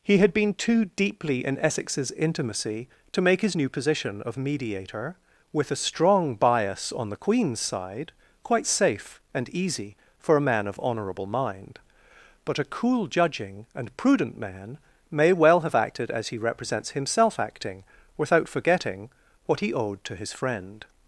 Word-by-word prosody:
He 205 -1 +6
had 200 -1 +6
been 210 -1 +3
too 230 +3 +2
deeply 170 -10 -1
in 135 0 -2
Essex's 150 -3 -1
intimacy 120 - -3 0.2
to 195 - 0
make 185 +1 +5
his 205 -5 +1
new 140 -5 0
position 145 -8 -2
of 120 +1 -8
mediator, 125 -9 -5 0.4
with - - -1
a - - -1
strong 170 -6 +3
bias 110 -4 +2
on 115 -5 -5
the 105 - -8
Queen's 205 - +1
side, 95 0 -5 0.3
quite - - +1
safe - - +1 0.2
and 130 -2 -3
easy 130 - -4 0.2
for 160 -3 +5
a - - +2
man 115 -7 +1
of 100 - -8
honourable 105 -6 -4
mind; 100 -4 -5 0.6
but - - -3
a - - 0
cool 240 -5 0
judging 110 - -1
and 125 -1 -9
prudent 270 +2 +3
man 105 +5 -11 0.3
may 155 +3 +6
well 170 0 +8
have 165 0 -4
acted 120 - 0
as 110 -2 -4
he 120 - -7
represents 115 -1 -3
himself 205 +10 +2
acting 95 0 -6 0.3
without 160 +2 +3
forgetting 115 - 0 0.4
what 160 - +1
he 205 - -1
owed 100 -2 -4
to - - -8
his - - -8
friend. 105 -5 -6
135 Hz, 160 wpm, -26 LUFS, 110-175 Hz, 0.6 s, well